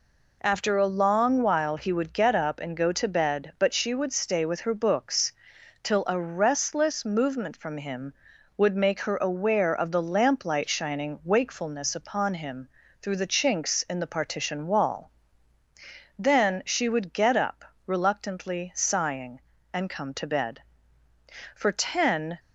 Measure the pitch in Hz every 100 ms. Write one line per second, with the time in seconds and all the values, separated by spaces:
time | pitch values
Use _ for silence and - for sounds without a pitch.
0 | _ _ _ _ 202 196 214 202 196 190
1 | 196 214 240 262 226 165 151 156 185 175
2 | 165 - 226 208 151 151 170 165 170 180
3 | 226 175 151 143 143 _ 196 - 240 247
4 | 285 - - 175 160 170 226 214 226 143
5 | - - - _ - - - _ - 202
6 | - 180 170 170 214 277 - 294 311 -
7 | 220 208 277 269 180 - 160 151 143 127
8 | 139 - - - _ - 208 190 196 196
9 | - 202 185 180 214 220 170 - 170 175
10 | 170 190 254 277 175 147 - - 151 147
11 | 147 143 165 214 254 - 160 147 143 -
12 | - 202 202 175 147 127 131 _ _ _
13 | 202 196 190 - 277 185 147 - - 180
14 | 170 165 151 156 - 147 156 208 147 101
15 | - _ _ _ _ _ _ - - -
16 | - - 226 285 202 185 - - 240 233
17 | 180 - 220 240 147 - - _ - 185
18 | 185 208 208 185 185 180 180 - - 190
19 | 156 135 127 123 _ _ _ 180 185 -
20 | 139 135 151 147 117 - _ _ _ _
21 | _ _ _ - - - 208 190 - 339
22 | 294 160 156 170 _